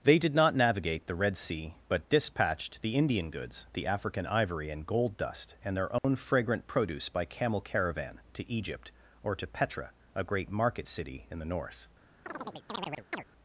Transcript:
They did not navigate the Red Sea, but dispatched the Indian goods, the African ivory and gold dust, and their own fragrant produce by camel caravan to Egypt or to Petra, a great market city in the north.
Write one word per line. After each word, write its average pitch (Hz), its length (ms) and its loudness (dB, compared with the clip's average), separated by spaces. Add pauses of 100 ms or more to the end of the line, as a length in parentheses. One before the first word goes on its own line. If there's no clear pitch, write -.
They 147 140 10
did 156 160 2
not 156 220 6
navigate 95 500 4
the 92 80 -4
Red 95 240 2
Sea, 80 380 -2 (120)
but 90 220 0
dispatched - 720 2
the 110 140 -2
Indian 123 340 2
goods, 65 440 -8
the 92 120 -4
African 101 400 -2
ivory 87 460 0
and 76 120 -6
gold 110 320 0
dust, - 380 -6 (100)
and 95 140 -2
their 95 180 -2
own 131 200 2
fragrant 120 500 0
produce 87 420 0
by 87 180 0
camel 113 360 -2
caravan 82 580 -2 (140)
to - 160 -8
Egypt 101 420 -6 (300)
or 101 140 -2
to 92 100 -6
Petra, - 460 -4 (240)
a 98 80 -2
great 95 260 -2
market 104 380 0
city 67 440 -6
in 82 100 -8
the 78 60 -6
north. 82 440 -6 (1600)